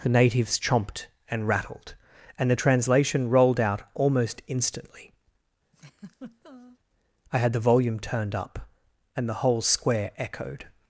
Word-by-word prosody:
The 130 - -1
natives 120 -2 +3
chomped 120 -6 -2 0.2
and 110 -2 -4
rattled 100 -3 -3 0.5
and 130 - 0
the 125 - +4
translation 130 +1 +2
rolled 125 0 +5
out 105 -3 -1
almost 125 -4 0
instantly. 130 -3 -5 2.2
I 130 - 0
had 120 -1 +1
the 120 - -2
volume 120 -2 +2
turned 110 -2 -5
up - - -8 0.5
and 120 -3 -4
the 110 -2 -6
whole 120 -3 +2
square 115 -3 +1
echoed. - - -10
120 Hz, 125 wpm, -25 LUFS, 115-130 Hz, 2.2 s, rolled